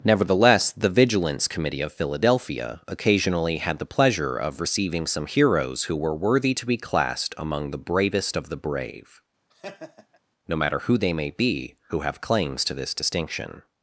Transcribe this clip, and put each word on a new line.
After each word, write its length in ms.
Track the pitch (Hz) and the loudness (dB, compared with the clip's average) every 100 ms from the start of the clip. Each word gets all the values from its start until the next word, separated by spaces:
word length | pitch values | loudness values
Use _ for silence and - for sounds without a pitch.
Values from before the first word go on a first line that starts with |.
Nevertheless 680 | 107 104 95 95 120 104 - | 4 4 4 6 8 6 2
the 180 | - 104 | 0 2
Vigilance 580 | 92 123 107 82 71 - | 4 4 2 -2 -2 -4
Committee 340 | - 78 69 | -2 -2 -2
of 120 | 76 | -6
Philadelphia 880 | - 76 73 113 127 - 62 60 - - | -4 -4 2 2 2 -2 -8 -8 -10 -12
occasionally 680 | 92 110 101 95 87 82 80 | -2 4 4 4 0 0 -2
had 200 | 90 76 | -4 -6
the 80 | |
pleasure 500 | - - 135 98 69 | -4 2 2 2 -4
of 240 | 62 71 69 | -4 -6 -4
receiving 460 | 85 - 95 82 | -4 -2 -2 -2
some 220 | 80 82 73 | -4 -4 -2
heroes 560 | 139 143 85 65 65 | 2 4 4 0 -4
who 120 | - | -4
were 200 | 78 78 | -2 -2
worthy 400 | 78 98 131 135 | -2 0 2 2
to 120 | 127 120 | -2 -2
be 120 | 120 | -4
classed 560 | - 85 67 62 - - | 0 0 0 -2 -6 -6
among 340 | 78 73 71 | -4 -2 -4
the 140 | 69 | -6
bravest 540 | 67 87 98 98 - 85 | -2 2 2 0 -2 -6
of 100 | 76 | -6
the 80 | 76 | -6
brave, 640 | 78 69 62 - - - _ _ _ _ 190 190 160 - _ _ _ _ - | -4 -4 -6 -12 -20 -20 _ _ _ _ -16 -14 -20 -20 _ _ _ _ -6
no 80 | 80 | -2
matter 240 | 76 69 | 0 -2
who 160 | - 120 | 2 2
they 160 | 92 | 2
may 180 | 80 73 | 0 -4
be 460 | - 123 76 64 _ _ | 0 0 0 -6 _ _
who 120 | 80 | -4
have 200 | 73 - | -4 -6
claims 440 | - 113 76 65 | 0 0 0 -2
to 100 | - | -4
this 180 | 67 65 | -4 -6
distinction. 720 | - - 90 78 - 50 - _ _ | -4 -2 -2 -4 -8 -10 -14 _ _